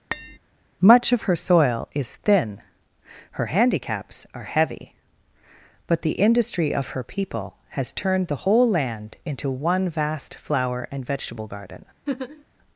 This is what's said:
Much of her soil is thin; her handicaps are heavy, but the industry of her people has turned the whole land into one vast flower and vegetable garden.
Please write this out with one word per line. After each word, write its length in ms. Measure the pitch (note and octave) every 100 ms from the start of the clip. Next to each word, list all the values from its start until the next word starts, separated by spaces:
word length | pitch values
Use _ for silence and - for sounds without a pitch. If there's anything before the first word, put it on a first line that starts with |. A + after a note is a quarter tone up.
| _ - - - _ _ _ _
Much 300 | F#3+ A#3+ -
of 100 | A#3+
her 140 | - E3+
soil 500 | - F3 C#3 A#2 -
is 220 | - B2+ -
thin; 380 | - G3+ A2 G2+ - _ _ _ - - -
her 160 | - A2+
handicaps 800 | D#3 B3 F#3 - G#2 - - -
are 120 | B2+
heavy, 500 | A2 D#3 D3+ - - _ _ _ _ _ _ - - _ -
but 140 | E3
the 100 | D#3+
industry 600 | - G#3+ A#3 A3+ - D#3
of 180 | B2 C3
her 120 | C3+
people 540 | A#2+ - G3 A2+ F#2+ _ _
has 200 | - B2+
turned 380 | - F#3+ F#3+ F3+
the 180 | C#3+
whole 260 | F#3+ A3+ B3
land 480 | F3+ B2+ A2 G#2+ -
into 240 | - C#3 C#3
one 400 | C3 D#3 F#3 F#3
vast 460 | D#3 D3+ D#3 -
flower 540 | - - C#3+ B2+ B2 -
and 160 | C#3 B2+
vegetable 400 | C#3 - A2+ G#2+
garden. 380 | G#2 G2+ F2+ - _ - C4 C4 D#4 _ _ _